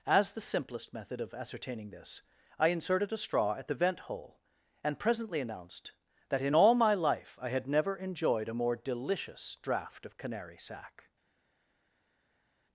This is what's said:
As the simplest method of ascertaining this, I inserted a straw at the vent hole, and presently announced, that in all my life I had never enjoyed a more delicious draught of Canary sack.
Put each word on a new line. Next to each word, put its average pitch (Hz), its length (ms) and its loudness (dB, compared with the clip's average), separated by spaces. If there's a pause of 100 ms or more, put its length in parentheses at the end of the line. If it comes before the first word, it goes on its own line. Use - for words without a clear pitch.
As 185 240 4
the 220 100 -6
simplest - 520 0
method 117 280 -6
of 110 120 -6
ascertaining 117 580 -6
this, - 320 -6 (340)
I 160 120 6
inserted 185 440 0
a 220 40 -4
straw 107 380 2
at 127 120 -10
the 139 80 0
vent 175 260 0
hole, - 380 -10 (440)
and 147 140 0
presently 220 420 0
announced, 104 520 -8 (380)
that 139 120 0
in 143 140 2
all 196 200 8
my 226 200 4
life 151 480 0
I 123 80 -4
had 123 180 -2
never 156 280 2
enjoyed 156 520 0
a 113 60 -6
more 120 220 0
delicious 131 880 -4
draught 110 440 -4
of 101 100 -14
Canary 98 420 -8
sack. - 520 -8 (1600)